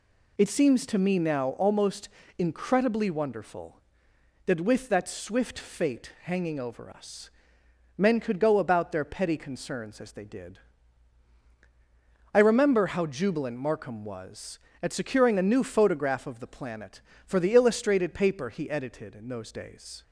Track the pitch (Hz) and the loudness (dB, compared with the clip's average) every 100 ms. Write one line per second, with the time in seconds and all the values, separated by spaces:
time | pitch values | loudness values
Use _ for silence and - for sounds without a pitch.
0 | _ _ _ - 202 - 285 254 - 202 | _ _ _ 0 2 6 6 4 2 0
1 | 190 190 160 147 131 - 196 208 202 - | 2 2 2 0 -2 0 0 2 0 -2
2 | - - - - 175 - - 254 254 214 | -16 -20 -20 -4 -4 -4 0 2 2 -2
3 | 208 151 143 113 - - 85 _ _ _ | -2 -2 -6 -8 -12 -14 -16 _ _ _
4 | _ _ _ _ - 165 185 254 - 185 | _ _ _ _ -2 0 2 0 2 -2
5 | - - - 233 240 - - - 160 117 | -2 -12 -4 -2 -2 -8 -16 -4 -4 -4
6 | - - - 180 170 151 120 113 107 - | -14 -16 -6 -4 -4 -4 -8 -10 -18 -18
7 | - - - _ _ _ _ _ _ - | -18 -18 -20 _ _ _ _ _ _ 2
8 | 208 233 214 185 220 208 170 180 170 165 | 2 2 -2 2 4 4 4 2 2 -4
9 | 139 - 185 151 - 123 - 131 107 - | -4 -4 -2 -2 -6 -12 -8 -10 -10 -14
10 | 110 - 104 104 87 92 _ _ _ _ | -16 -14 -14 -14 -14 -18 _ _ _ _
11 | _ _ _ _ _ _ _ _ _ _ | _ _ _ _ _ _ _ _ _ _
12 | _ _ _ 202 214 226 285 226 175 170 | _ _ _ 6 6 6 4 4 2 -2
13 | 160 127 196 151 127 120 143 151 - 110 | -4 -2 -2 -2 -4 -4 -4 -4 -6 -10
14 | 104 92 95 104 - - _ _ 170 - | -10 -12 -14 -16 -18 -18 _ _ -8 -6
15 | - 262 247 202 190 262 - - 208 156 | -2 4 4 4 4 2 2 2 4 2
16 | 139 131 - 117 156 - 131 110 98 - | -2 -2 -6 -12 -16 -12 -10 -10 -14 -18
17 | _ - - 190 175 240 247 226 214 196 | _ -20 -2 0 6 6 6 2 2 2
18 | 175 - 196 190 120 - 131 147 127 - | 0 2 0 0 -8 -8 -6 -6 -6 -12
19 | 104 110 117 120 110 110 98 - - - | -16 -14 -10 -8 -8 -12 -14 -16 -18 -20
20 | _ | _